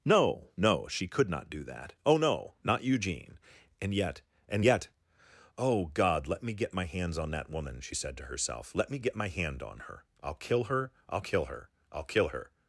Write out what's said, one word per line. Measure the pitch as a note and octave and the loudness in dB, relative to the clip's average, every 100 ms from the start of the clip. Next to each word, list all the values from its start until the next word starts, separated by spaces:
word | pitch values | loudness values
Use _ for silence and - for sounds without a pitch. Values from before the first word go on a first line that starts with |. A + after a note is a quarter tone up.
No, | - G3+ B2 - - - | 6 6 6 2 -10 2
no, | G#2+ E2 - | 4 4 0
she | - F2+ | -6 -2
could | - G2+ | 2 2
not | D2+ - | 0 -6
do | D#2 | -12
that! | C2 B1 B1+ - | -10 -12 -14 -2
Oh, | - D#3 | 4 4
no, | D#3 F2+ - _ | 4 0 -4 _
not | - A2+ | -2 0
Eugene | B2+ C3 F#2+ C#2+ - - - - _ _ | 2 0 0 -4 -10 -20 -20 -20 _ _
and | G2 | -2
yet | G2 F#2 - _ _ - | 0 0 -4 _ _ -4
and | G#2 | 4
yet | B2 A#2+ - _ _ _ _ - - - | 6 4 0 _ _ _ _ -20 -18 -2
"Oh, | B2+ A2 E2 | 0 2 0
God, | D2+ F#2+ D2+ C#2+ | 2 4 2 0
let | F2+ | -4
me | A#2 | -4
get | G2+ A2+ | -4 -2
my | F#2 F2 | -2 -4
hands | F#2 F2 D#2+ | -2 -2 -2
on | D#2 | -4
that | D#2 - | -4 -4
woman!" | D#2+ C#2+ B1 | -6 -6 -10
she | - | -8
said | - C2+ A1+ | -6 -6 -8
to | |
herself. | C2 A#1+ - A#1 - | -10 -6 -4 -6 -4
"Let | - - | -2 0
me | C#3 | -2
get | A#2 | -2
my | A2 G#2 | -2 -4
hand | F2+ E2 C2 | -2 -4 -4
on | A1 G#1+ | -10 -12
her. | - - _ _ | -14 -16 _ _
I'll | C#2+ | -10
kill | D2+ - A#2+ | -8 0 0
her, | A#2 C3 B2+ _ - | 2 -2 -2 _ -6
I'll | F#2+ | -6
kill | F#2 F#2+ | 0 0
her! | C#2+ - - _ _ | 0 -8 -14 _ _
I'll | - | -10
kill | - A2 D#2+ | 0 2 2
her!" | C2 - _ | -2 -12 _